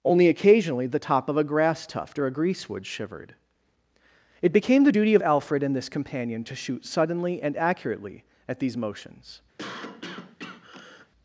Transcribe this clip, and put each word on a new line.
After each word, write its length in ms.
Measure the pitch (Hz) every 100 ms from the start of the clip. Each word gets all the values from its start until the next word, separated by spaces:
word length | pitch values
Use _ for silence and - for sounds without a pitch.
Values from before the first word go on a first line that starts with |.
Only 240 | - 175 175
occasionally 600 | 156 196 226 170 123 127
the 120 | 143
top 300 | - 135 131
of 80 | 147
a 60 |
grass 420 | 147 151 160 156
tuft 320 | - 107 76 -
or 80 |
a 60 | 135
greasewood 540 | 131 170 180 - 98
shivered. 500 | 95 - 104 85 - - _ _ _ _ _ _ _ _ _ _
It 100 | 175
became 320 | 208 - 262
the 80 | 277
duty 240 | 208 214
of 100 | 208
Alfred 420 | 180 147 - 143
and 120 | 139 135
this 140 | -
companion 540 | 151 135 135 120 113
to 120 | 113 135
shoot 300 | - 123 -
suddenly 560 | 175 160 175 175 175
and 160 | 147 143
accurately 640 | 165 180 131 101 101 95 _ _ -
at 120 | 123
these 180 | 131 117
motions. 640 | 110 101 - - - - _ - - - - - 170 - - _ - - - - - - _ _